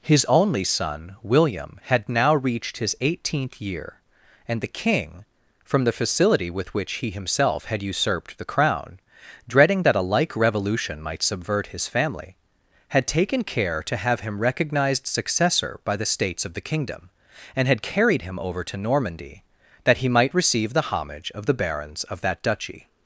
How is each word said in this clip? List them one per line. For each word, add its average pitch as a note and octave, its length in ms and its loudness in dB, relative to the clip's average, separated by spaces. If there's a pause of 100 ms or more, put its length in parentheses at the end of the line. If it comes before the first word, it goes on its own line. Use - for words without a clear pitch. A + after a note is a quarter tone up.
His D3+ 220 4
only D3 380 4
son, E2 580 -4
William, G#2 640 2
had B2 260 0
now B2+ 240 2
reached B2+ 440 -2
his - 240 -4
eighteenth C#3+ 600 -4
year; F#2 380 -8 (480)
and A#2 120 -2
the - 80 -2
king, F#2+ 580 -2 (380)
from C3+ 200 2
the A#2+ 80 4
facility B2+ 580 2
with F2+ 240 -6
which G2 200 -2
he A2+ 180 -4
himself G2 540 -2
had G#2 180 -4
usurped G2 560 -2
the - 120 -8
crown, C3 460 0 (500)
dreading E3+ 360 6
that C3+ 120 6
a G2 60 2
like G#2+ 340 2
revolution G#2 640 2
might D#2+ 220 -6
subvert G2+ 460 -2
his - 200 -6
family, A#2+ 480 -2 (540)
had C#3 160 4
taken G#3 380 0
care E2+ 400 -2
to - 140 -4
have A#2 240 0
him G#2 180 -6
recognized C#3 680 0
successor - 800 0
by G#2 100 0
the G#2 100 -4
states - 400 -2
of F2 100 -8
the - 60 -6
kingdom, - 500 -6 (440)
and C3 120 0
had B2+ 160 2
carried G3+ 400 2
him F2+ 160 -8
over F2+ 240 -4
to - 140 -6
Normandy, G2 680 -4 (400)
that B2+ 140 6
he C3 120 -2
might B2 240 4
receive A2 400 2
the D#3 160 -2
homage D2+ 440 -6
of G#2+ 120 -10
the C#3+ 80 2
barons D#2 520 -4
of G2 160 -8
that F2+ 200 -2
duchy. - 480 -4 (160)